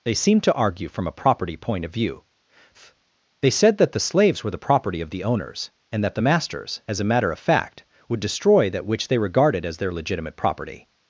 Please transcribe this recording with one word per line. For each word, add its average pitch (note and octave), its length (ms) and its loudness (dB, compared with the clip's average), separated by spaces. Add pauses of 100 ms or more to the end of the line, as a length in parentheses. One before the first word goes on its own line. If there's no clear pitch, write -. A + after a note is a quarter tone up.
They A#2 120 -2
seemed G#3 280 2
to F#3 100 2
argue F#2 360 -2
from G2 160 -6
a D#2+ 60 -4
property F#2 440 0
point F2+ 300 -4
of E2+ 80 -10
view; G2 300 -4 (1160)
they C3+ 100 4
said G#3 260 4
that E3+ 140 4
the - 80 -4
slaves F#3+ 440 2
were G#2+ 80 -2
the - 60 -6
property G2+ 440 0
of D#2+ 100 -6
the F2+ 140 -6
owners, G2 460 -4 (220)
and G#2+ 120 -2
that G2 100 -2
the G#2+ 80 -2
masters C3+ 680 -2
as G#2 120 -6
a G2+ 40 -2
matter G#2+ 280 2
of D2+ 60 -8
fact, - 460 -2 (240)
would A2+ 120 -4
destroy C3 500 2
that F#2 160 -6
which G#2+ 220 -4
they B2+ 100 0
regarded G#2+ 460 0
as E2+ 140 -6
their F#2+ 140 -4
legitimate E2 440 -6
property. - 520 -6 (220)